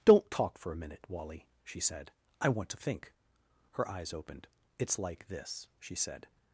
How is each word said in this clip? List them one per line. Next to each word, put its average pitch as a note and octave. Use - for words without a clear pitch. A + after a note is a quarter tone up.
"Don't G#3
talk -
for -
a D#2
minute, D#2
Wally," D#2+
she -
said. D#2+
"I D3
want A2
to -
think." -
Her -
eyes F#2
opened. D2
"It's -
like F2
this," -
she -
said. -